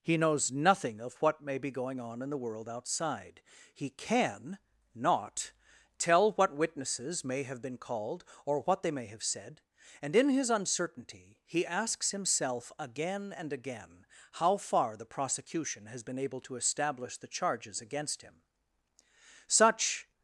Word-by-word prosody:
He 165 -1 +3
knows 155 -6 +4
nothing 140 - +4
of 125 +2 -11
what 155 -1 +3
may 140 -2 -4
be 140 +1 -5
going 130 0 -5
on 115 0 -9
in 135 - -6
the 145 - -3
world 115 -3 -7
outside. 120 +1 -4 0.3
He 140 - -7
can 195 - -1 0.4
not - - 0 0.4
tell 170 +6 +7
what 195 -6 +3
witnesses 155 0 -2
may 130 +1 -2
have 135 -2 -9
been 125 -1 -8
called, 120 +10 -6 0.2
or 145 0 0
what 185 +4 +2
they 175 - 0
may 135 -6 -5
have 110 0 -14
said, 155 - -3 0.4
and 145 0 -4
in 275 +4 +8
his 270 -1 +3
uncertainty 125 - -1
he 170 +1 0
asks 210 +7 +1
himself 135 -11 +1
again 170 +9 -5
and 155 -5 -8
again 110 -10 -10 0.3
how 175 +4 +4
far 115 - +1
the 115 +1 -13
prosecution 140 - -3
has 125 +1 -11
been 130 +4 -8
able 135 -1 -4
to 130 - -11
establish 125 0 0
the - - -16
charges 115 - -2
against 145 +4 -4
him. - - -23 1.1
Such 225 0 +6
140 Hz, 155 wpm, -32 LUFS, 120-175 Hz, 1.1 s, in